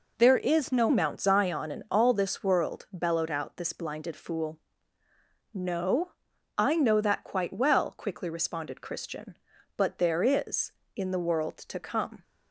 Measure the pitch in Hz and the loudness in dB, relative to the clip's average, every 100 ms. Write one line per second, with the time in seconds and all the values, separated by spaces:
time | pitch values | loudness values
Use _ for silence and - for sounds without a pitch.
0 | _ _ 240 262 269 311 262 254 226 226 | _ _ 6 6 4 2 2 0 2 2
1 | 156 - 196 196 190 156 156 139 - 208 | 2 0 2 4 2 -2 -4 -8 -2 2
2 | 240 202 196 - 196 180 151 - - 180 | 4 2 0 -2 0 2 0 -6 -12 -4
3 | 175 170 160 147 135 - 170 - 165 156 | 0 0 0 -4 -4 -6 -8 -6 -8 -6
4 | 160 151 - 165 156 156 _ _ _ _ | -8 -10 -8 -4 -4 -8 _ _ _ _
5 | _ _ _ _ _ 196 185 170 175 254 | _ _ _ _ _ -6 -4 -2 0 0
6 | 349 _ _ _ _ - 220 330 254 214 | -2 _ _ _ _ -2 0 2 2 2
7 | 202 208 - 190 180 190 277 233 - - | 2 -2 -4 -4 -4 -2 2 2 0 -4
8 | - - 175 160 - 165 156 - - 160 | -8 -6 -8 -6 -6 -6 -8 -12 -10 -10
9 | - - - 170 _ _ _ - 185 - | -8 -12 -12 -18 _ _ _ -2 -2 2
10 | 175 165 226 254 - - - _ _ - | 0 2 2 2 0 -6 -8 _ _ -6
11 | 185 185 170 160 160 - - 175 - 226 | -4 -2 0 0 -2 -8 -10 -10 -4 -4
12 | 180 - _ _ _ | -4 -10 _ _ _